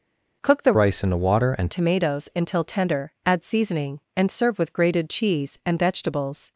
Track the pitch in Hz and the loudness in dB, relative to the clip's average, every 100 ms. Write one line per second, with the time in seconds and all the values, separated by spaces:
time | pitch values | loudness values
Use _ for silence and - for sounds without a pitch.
0 | _ _ _ _ - 285 269 190 101 - | _ _ _ _ 0 4 4 4 4 2
1 | 95 90 92 107 123 131 90 - 170 185 | 0 2 2 2 2 0 -2 0 0 0
2 | 160 143 - 175 170 175 160 - 180 143 | 0 -2 -6 -4 -2 -2 -2 -2 -2 -2
3 | 139 _ - 185 - 220 214 165 143 139 | -6 _ -2 -2 0 -2 0 -2 -4 -10
4 | _ - 190 - 240 208 160 - 175 170 | _ -2 0 2 -2 0 -4 2 2 2
5 | 160 - 208 160 139 - - 170 175 - | -2 -2 0 0 -4 -6 -4 0 0 0
6 | - 147 139 147 - | -4 -4 -6 -8 -14